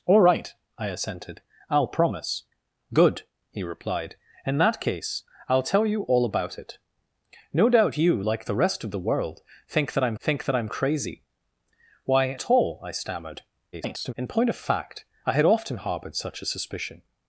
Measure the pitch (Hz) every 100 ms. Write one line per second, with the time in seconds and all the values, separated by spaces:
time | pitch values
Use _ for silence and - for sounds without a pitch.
0 | - 208 175 117 - - _ - 107 87
1 | - 92 - 82 _ _ _ 147 127 -
2 | 165 90 - - _ _ _ _ _ 127
3 | 170 - - _ _ 107 87 85 - 90
4 | 82 - _ - - 139 190 - - 87
5 | - - _ - - 131 - 196 220 214
6 | - 123 120 95 90 - - - _ _
7 | _ _ _ - _ 143 226 226 185 139
8 | 170 117 104 110 - 107 180 - 110 95
9 | 90 135 85 80 _ - _ 156 143 -
10 | 123 110 - 143 - 127 110 - 135 151
11 | 95 - _ _ _ _ _ _ _ _
12 | - 131 131 135 - 254 95 76 87 -
13 | - 90 80 76 _ _ _ - 127 -
14 | - 120 127 - 240 - - 95 - -
15 | _ _ - 127 156 214 - 113 101 85
16 | 82 - 90 - - - - 95 - 82
17 | _ _